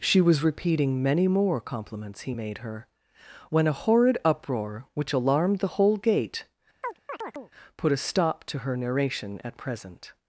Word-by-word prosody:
She 190 - +6
was 170 -5 +5
repeating 150 -4 +1
many 150 +7 +3
more 190 -2 +2
compliments 105 -3 -9
he 130 - -6
made 110 -4 -6
her, 110 -1 -10 0.6
when 160 0 +3
a 150 -3 0
horrid 240 +3 +5
uproar, 125 -7 -1
which 150 0 -4
alarmed 145 +10 +2
the 195 0 -3
whole 205 +2 +6
gate, 225 - -1 1.3
put 155 -5 +1
a - - +1
stop 165 +3 0
to 145 - -6
her 130 +1 -4
narration 125 -5 -2
at 120 - -9
present. 110 -9 -10
140 Hz, 150 wpm, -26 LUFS, 120-180 Hz, 1.3 s, She